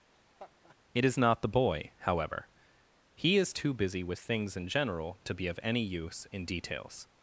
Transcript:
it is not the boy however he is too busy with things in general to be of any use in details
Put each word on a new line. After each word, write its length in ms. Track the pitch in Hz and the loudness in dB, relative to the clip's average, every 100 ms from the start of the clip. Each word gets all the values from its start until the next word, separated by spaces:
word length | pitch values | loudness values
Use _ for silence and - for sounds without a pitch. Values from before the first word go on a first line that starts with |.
| _ _ _ _ 190 _ - - _ | _ _ _ _ -20 _ -20 -20 _
it 100 | 123 | 2
is 120 | 131 123 | 4 6
not 260 | 120 113 | 6 6
the 60 | 110 | 4
boy 440 | 127 123 76 - _ | 4 4 2 -4 _
however 500 | - 87 76 - - _ _ _ _ _ _ | 0 0 0 -6 -10 _ _ _ _ _ _
he 240 | - 160 196 | -2 2 4
is 160 | 180 | 2
too 220 | - 147 | 0 -2
busy 280 | 120 98 95 | 0 0 0
with 160 | 90 87 | -4 -6
things 380 | - 113 101 92 | -2 -2 -2 -4
in 120 | 87 | -2
general 500 | 139 135 85 80 92 | -2 0 -2 -6 -8
to 100 | - | -8
be 120 | 92 90 | -4 -2
of 120 | 85 | -2
any 200 | 113 120 | -2 -2
use 440 | 107 90 80 - - | -2 -4 -6 -10 -10
in 140 | 101 87 | -8 -4
details 600 | 90 - 65 - - - _ | -6 -4 -8 -8 -16 -16 _